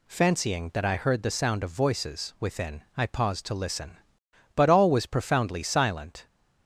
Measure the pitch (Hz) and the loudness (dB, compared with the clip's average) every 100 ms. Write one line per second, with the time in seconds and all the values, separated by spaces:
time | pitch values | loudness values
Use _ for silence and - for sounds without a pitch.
0 | _ - 175 170 117 87 82 - 98 95 | _ 2 2 2 -2 -4 -4 -2 0 0
1 | 139 127 104 - 127 104 92 82 139 117 | 0 0 -2 -2 -2 -2 -4 0 0 0
2 | 80 71 - _ 101 - 82 76 - - | -6 -8 -10 _ -6 -4 -8 -8 -10 -4
3 | 120 - 110 92 - 98 92 - - - | -4 0 -2 -2 -6 -4 -4 -6 -8 -16
4 | _ _ _ _ _ - 147 180 196 127 | _ _ _ _ _ 2 6 8 6 2
5 | - 127 - 139 110 87 - 151 127 82 | 0 -6 0 0 0 -4 -2 0 0 -2
6 | 76 - - _ _ _ | -10 -16 -20 _ _ _